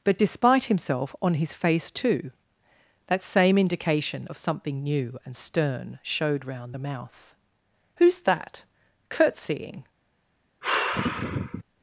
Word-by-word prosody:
But 195 -2 +2
despite 245 +5 +5
himself, 140 - -1
on 180 -3 +2
his 155 -2 -2
face 165 -3 +1
too 220 - -1 0.8
that 185 +1 0
same 190 0 +5
indication 175 -5 0
of - - -12
something 150 -4 -4
new 140 -4 -3
and 130 -1 -13
stern 140 -2 -3
showed 145 -3 -1
round 125 -2 -10
the 135 - -9
mouth. 140 -2 -10 0.6
"Who's 355 +1 +6
that - - -1 0.5
curtseying 320 -1 0
160 Hz, 110 wpm, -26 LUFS, 140-195 Hz, 0.8 s, Who's